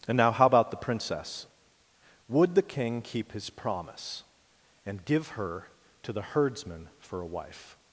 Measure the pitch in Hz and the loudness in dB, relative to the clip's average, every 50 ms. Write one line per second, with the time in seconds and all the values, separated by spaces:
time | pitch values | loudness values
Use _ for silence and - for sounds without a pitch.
0 | - - 127 123 117 117 110 - 131 131 131 120 113 - - - - - 120 107 | -2 0 4 4 4 4 8 8 8 8 10 8 6 4 -4 -8 -4 -4 -4 -4
1 | - - - 76 73 - - - - - _ _ _ _ _ _ _ _ _ _ | -4 -6 -6 -8 -8 -12 -12 -14 -14 -18 _ _ _ _ _ _ _ _ _ _
2 | _ _ _ _ _ - 120 147 175 180 175 196 190 - - 143 123 117 117 120 | _ _ _ _ _ 0 4 4 4 6 4 2 0 2 -4 -4 -2 -2 -2 -4
3 | 110 - - 117 107 - - 107 - - _ - - 120 98 90 85 - - - | -8 -4 -6 -6 -6 -4 -10 -10 -10 -10 _ -6 -4 -4 -4 -4 -6 -12 -14 -14
4 | - - - - - _ _ _ _ _ _ _ _ _ _ _ _ 101 101 98 | -14 -12 -14 -14 -16 _ _ _ _ _ _ _ _ _ _ _ _ -10 -10 -10
5 | 87 - 151 156 156 - - 117 101 87 82 82 - - _ _ _ _ _ _ | -2 0 0 0 0 -4 -8 -8 -6 -6 -6 -10 -12 -16 _ _ _ _ _ _
6 | - - 107 107 95 - - 151 147 135 117 - - 90 85 82 80 76 - _ | -12 -8 -8 -8 -8 -2 0 0 0 0 0 -6 -10 -10 -14 -14 -16 -18 -20 _
7 | - - - 90 87 82 85 85 76 73 78 - - - - _ _ _ | -16 -10 -10 -8 -8 -6 -8 -8 -10 -10 -18 -20 -20 -20 -20 _ _ _